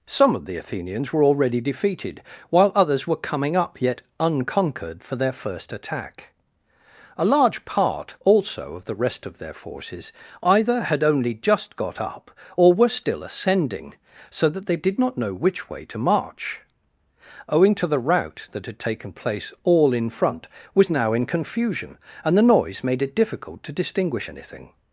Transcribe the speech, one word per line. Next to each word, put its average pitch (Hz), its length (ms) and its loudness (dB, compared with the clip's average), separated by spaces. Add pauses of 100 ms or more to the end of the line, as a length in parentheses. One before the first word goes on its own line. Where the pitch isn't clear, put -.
Some 269 300 2
of 90 100 -8
the 90 120 -6
Athenians 95 560 -6
were 151 100 4
already 139 380 2
defeated, 131 600 -4 (280)
while 190 260 4
others 147 320 2
were 165 220 -2
coming 147 260 -2
up - 260 -2
yet 123 200 0 (180)
unconquered 139 840 -2
for - 120 -6
their 131 160 0
first 92 400 -8
attack. - 640 -10 (840)
A 165 80 0
large 262 400 2
part 95 560 -2
also 73 520 2
of 90 120 -12
the 107 100 -6
rest 117 300 -4
of 87 120 -12
their 78 160 -10
forces - 580 -12 (300)
either 220 400 2
had 151 220 0
only 139 300 2
just - 420 0
got 92 260 -6
up, - 300 -8 (260)
or 180 160 8
were 226 160 4
still 92 340 -4
ascending, 107 720 -2 (340)
so - 200 0
that 180 160 -6
they 175 100 0
did 190 220 -2
not 254 200 0
know 107 160 -2
which 143 360 -2
way 73 160 -10
to - 120 -10
march. - 640 -2 (840)
Owing 190 280 4
to 180 120 -2
the 147 120 0
rout 120 520 -2
that 98 140 -8
had 110 140 -10
taken 110 340 -6
place - 400 -6 (100)
all 160 300 6
in 117 160 0
front - 380 -2 (260)
was 190 160 4
now 120 240 2
in 120 120 2
confusion, 170 720 -4 (260)
and 165 140 4
the 226 120 6
noise 98 340 2
made 127 180 0
it 135 140 -4
difficult 98 480 -2
to - 80 -10
distinguish 156 580 -4
anything. - 460 -16 (200)